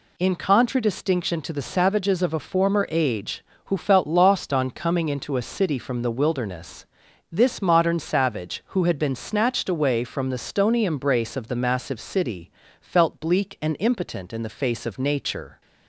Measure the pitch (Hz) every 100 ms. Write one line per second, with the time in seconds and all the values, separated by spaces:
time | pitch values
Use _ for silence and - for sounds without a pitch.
0 | _ _ 185 175 - 208 247 262 208 -
1 | - 180 - 165 - 147 - 185 185 202
2 | 190 185 170 156 - 185 196 202 - 165
3 | 151 110 104 - _ _ - 196 - 190
4 | - 170 185 196 - 135 131 - 165 175
5 | 160 139 - 131 113 - 190 131 - 123
6 | 120 117 151 156 107 85 82 - - _
7 | _ _ _ 165 247 - 185 165 170 170
8 | - 143 131 104 90 - _ 190 175 147
9 | 147 131 - 214 233 - - 165 143 117
10 | 123 - 131 127 - - 208 233 202 147
11 | 139 123 113 135 113 120 123 127 - 123
12 | - 190 147 92 85 _ - _ _ 180
13 | 165 - 165 185 202 - 156 156 220 247
14 | 123 107 90 113 113 - 131 117 117 104
15 | 139 147 - 90 67 - _ _